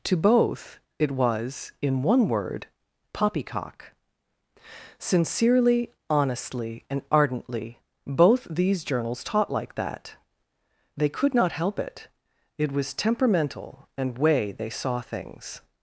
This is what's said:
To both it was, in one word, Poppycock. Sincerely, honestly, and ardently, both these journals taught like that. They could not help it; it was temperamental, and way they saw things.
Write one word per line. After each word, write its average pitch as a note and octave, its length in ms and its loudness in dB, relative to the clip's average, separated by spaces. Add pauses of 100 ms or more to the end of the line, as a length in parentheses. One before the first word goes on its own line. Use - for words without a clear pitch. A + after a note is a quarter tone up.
To F#3 140 0
both F#3+ 600 2 (180)
it D3 120 2
was, B2 680 -2
in C3+ 220 0
one G#3 260 4
word, G#2+ 380 -2 (460)
Poppycock. - 800 -4 (1040)
Sincerely, A#3+ 920 2 (180)
honestly, B2 840 -2
and C#3 200 -2
ardently, B2 720 0 (260)
both F3 440 6
these F3+ 340 0
journals A#2+ 400 -2
taught - 260 0
like A#2+ 260 -4
that. - 400 -8 (800)
They D3 120 0
could C#4 260 0
not G3 180 2
help F3 280 -4
it; - 300 -8 (480)
it D3 160 -2
was C#3 220 -4
temperamental, G3+ 1000 0
and B2+ 220 -4
way C3 320 2
they A2 180 -6
saw B2 320 -4
things. - 600 -10 (220)